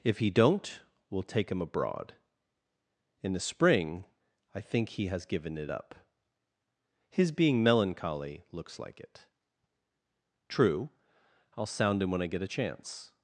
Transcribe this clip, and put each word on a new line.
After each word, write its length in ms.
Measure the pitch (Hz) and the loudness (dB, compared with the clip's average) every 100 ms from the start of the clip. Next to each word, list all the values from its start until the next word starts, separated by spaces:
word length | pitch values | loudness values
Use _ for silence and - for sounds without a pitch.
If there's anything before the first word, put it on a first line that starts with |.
If 140 | 120 104 | 0 0
he 140 | 107 | 2
don't, 500 | 95 120 202 - - _ _ _ | 6 6 6 -4 -16 _ _ _
we'll 120 | 98 | -6
take 280 | 92 113 98 | -2 -4 -2
him 100 | 92 | -4
abroad 540 | 82 85 58 50 50 - _ _ _ _ _ _ _ _ _ _ | -4 -2 -2 -4 -12 -18 _ _ _ _ _ _ _ _ _ _
in 120 | 98 | -4
the 60 | 92 | -4
spring. 640 | - - 175 120 80 85 - _ _ _ _ | -4 2 4 6 2 -8 -14 _ _ _ _
I 80 | 98 | -12
think 280 | - 120 110 | -2 -2 -2
he 160 | - 95 | -4 -4
has 180 | 92 | -4
given 320 | - 92 80 78 | -4 -6 -6 -8
it 140 | 73 | -6
up. 240 | 64 - - _ _ _ _ _ _ _ _ _ _ _ | -8 -10 -20 _ _ _ _ _ _ _ _ _ _ _
His 200 | - 180 | 0 2
being 320 | 151 160 123 | 4 4 6
melancholy 800 | 113 117 98 87 85 73 71 76 _ | 6 6 2 -2 -6 -6 -8 -12 _
looks 260 | 85 - - | -12 -12 -14
like 220 | - - | -14 -14
it." 240 | - - _ _ _ _ _ _ _ _ _ _ _ _ _ | -20 -20 _ _ _ _ _ _ _ _ _ _ _ _ _
"True. 420 | - 110 76 143 _ _ _ _ _ _ - | 2 2 2 -6 _ _ _ _ _ _ -10
I'll 160 | 107 | -8
sound 300 | - 104 101 | 0 0 2
him 80 | 92 | 0
when 100 | 92 | -2
I 60 | 87 | -2
get 180 | 90 | -4
a 40 | 95 | -6
chance." 680 | - 104 60 - - - _ | -4 -6 -6 -14 -16 -18 _